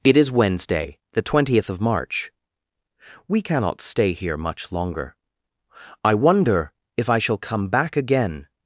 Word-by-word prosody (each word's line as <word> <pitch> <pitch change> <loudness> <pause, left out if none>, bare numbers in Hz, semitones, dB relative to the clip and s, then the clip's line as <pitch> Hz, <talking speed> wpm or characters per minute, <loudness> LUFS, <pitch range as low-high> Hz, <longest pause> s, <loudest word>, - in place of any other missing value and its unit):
It 135 +1 +7
is 150 -3 +6
Wednesday, 100 -8 +1 0.2
the - - +1
twentieth 135 -9 +2
of 95 - -6
March; 110 -2 -2 1.0
we 215 +3 0
cannot 155 -8 -2
stay 95 - +2
here 85 -1 -5
much 80 +4 -7
longer; 85 -1 -6 0.9
I 110 0 +5
wonder 155 - +3 0.3
if 120 - -1
I 115 -1 +3
shall 110 0 0
come 100 -1 -4
back 135 - 0
again! 125 - 0
110 Hz, 145 wpm, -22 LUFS, 90-135 Hz, 1.0 s, It